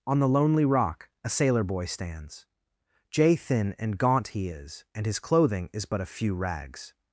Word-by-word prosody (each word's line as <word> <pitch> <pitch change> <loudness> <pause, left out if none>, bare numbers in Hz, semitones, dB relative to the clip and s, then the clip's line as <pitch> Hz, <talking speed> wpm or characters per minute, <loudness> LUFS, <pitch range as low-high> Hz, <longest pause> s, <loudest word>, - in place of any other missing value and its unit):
On 135 +1 +2
the 135 - +4
lonely 150 +3 +4
rock 125 - +1
a - - -5
Sailor 125 -6 +3
Boy 90 -2 -4
stands; 80 -4 -9 0.7
jay 160 +2 +6
thin 110 - -2
and 110 -3 -4
gaunt 125 0 +2
he 95 -4 -5
is, 70 -5 -12
and 110 0 -5
his 110 -3 -1
clothing 115 - +2
is 105 -2 -5
but 105 -1 -4
a - - -5
few 100 +3 -4
rags. 85 -8 -7
105 Hz, 185 wpm, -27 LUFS, 90-135 Hz, 0.7 s, jay